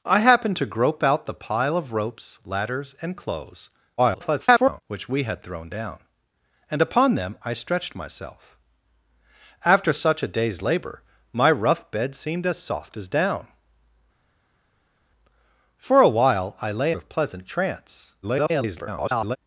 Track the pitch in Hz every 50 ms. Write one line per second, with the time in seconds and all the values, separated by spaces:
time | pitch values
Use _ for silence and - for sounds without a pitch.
0 | _ - 185 208 214 254 247 233 240 214 185 - 139 104 101 110 120 143 160 -
1 | 160 139 143 151 - - 101 - - - 107 113 127 143 160 180 156 127 113 107
2 | 104 117 117 - - - - - _ 87 95 98 104 110 127 135 143 139 - -
3 | - 170 180 185 - - 87 78 67 - - - - - _ _ _ _ _ -
4 | 127 117 95 - - - 151 120 - - 247 233 247 269 - - _ _ 104 95
5 | - - 127 143 135 113 92 90 - 90 90 82 82 85 95 107 113 98 71 -
6 | _ _ _ _ _ _ _ _ _ _ _ _ _ _ 151 147 160 - - 233
7 | - 277 208 107 92 92 107 - - 123 120 - - - 175 175 - - - 98
8 | 78 73 - - - 67 - _ _ _ _ _ _ _ _ _ _ _ _ _
9 | _ _ _ _ _ _ _ _ - - _ _ - 170 185 190 - 165 139 -
10 | - 160 156 - - 101 - 113 113 117 95 - 98 113 - 180 - - - -
11 | _ _ _ _ _ _ - 117 127 156 156 110 101 127 165 - - _ - 104
12 | 120 135 139 - - 156 165 180 170 180 170 - - - 98 76 - - - 110
13 | 95 90 - 147 175 202 151 85 - - _ _ _ _ _ _ _ _ _ _
14 | _ _ _ _ _ _ _ _ _ _ _ _ _ _ _ _ _ _ _ _
15 | _ _ _ _ _ _ _ _ _ _ _ _ _ _ _ _ - - 254 277
16 | 240 160 110 113 123 135 110 95 92 101 - - - 107 104 110 135 160 160 -
17 | - _ - 160 151 - - 92 92 - - 175 190 175 110 - _ - - -
18 | - - _ _ - 101 123 147 147 - 170 143 120 107 85 73 - 107 98 71
19 | 73 - 127 117 107 104 127 _ _